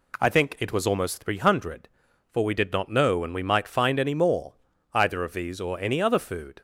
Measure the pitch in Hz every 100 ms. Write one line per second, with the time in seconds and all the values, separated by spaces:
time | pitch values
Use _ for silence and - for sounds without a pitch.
0 | _ - 120 156 143 - 110 104 101 98
1 | 92 - - 101 180 170 85 71 - _
2 | _ _ _ 120 107 107 98 95 95 113
3 | 139 90 85 92 95 104 - - 123 135
4 | 135 147 175 101 69 _ _ _ _ 110
5 | 104 92 87 92 87 92 90 90 101 143
6 | 214 233 - 87 71 -